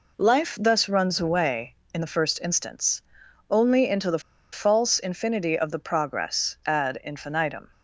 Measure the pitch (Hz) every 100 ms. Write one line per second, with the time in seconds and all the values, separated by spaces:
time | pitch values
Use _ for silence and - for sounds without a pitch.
0 | _ - 208 262 330 - 220 220 - 196
1 | 185 175 165 180 151 117 123 _ _ 170
2 | 160 170 156 - 175 170 - - - -
3 | _ - - _ _ 214 247 254 240 196
4 | 190 160 - _ _ - 208 220 233 -
5 | 185 180 226 226 165 160 156 156 - 160
6 | 147 110 80 - - - - 151 135 131
7 | - 147 143 156 156 127 - _